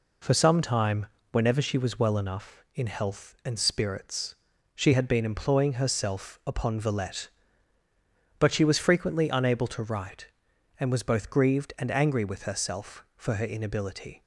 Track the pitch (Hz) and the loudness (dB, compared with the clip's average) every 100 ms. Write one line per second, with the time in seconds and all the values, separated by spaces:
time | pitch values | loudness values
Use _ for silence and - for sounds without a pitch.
0 | _ _ - 131 160 170 156 117 107 104 | _ _ 0 4 6 4 2 2 2 0
1 | 104 _ _ 117 117 131 139 139 123 110 | -4 _ _ 2 4 2 0 0 -2 0
2 | 110 107 95 95 - - _ - 117 - | 2 2 -2 -6 -10 -20 _ -6 -6 -2
3 | 101 95 - _ 135 113 - - 104 95 | -4 -4 -16 _ -8 -2 -2 0 -2 -4
4 | - - - - _ _ _ - 156 131 | -8 -8 -8 -12 _ _ _ 0 4 4
5 | 127 120 110 104 - 139 143 123 131 - | 2 0 0 -4 2 4 2 0 -2 -2
6 | 101 95 - - - - 123 110 110 101 | -4 -6 -10 -10 -8 -4 -2 -2 -2 -2
7 | 92 - - _ _ _ _ _ _ _ | -4 -8 -14 _ _ _ _ _ _ _
8 | _ _ _ _ 147 - 156 147 - 180 | _ _ _ _ 2 4 2 4 2 2
9 | 180 160 151 127 127 120 123 - 110 107 | 0 0 0 2 2 0 -2 -4 -6 -6
10 | 92 - - _ _ _ _ _ 127 123 | -8 -14 -20 _ _ _ _ _ -2 0
11 | - 113 - 143 131 135 139 - 123 131 | 0 -2 0 2 4 2 -4 -8 -4 2
12 | 151 131 101 95 - 98 - 95 - - | 2 2 -2 -4 -6 -6 -6 -6 -10 -20
13 | _ _ - 104 113 110 107 107 98 - | _ _ -4 -2 -4 -4 -4 -4 -4 -8
14 | - - | -14 -16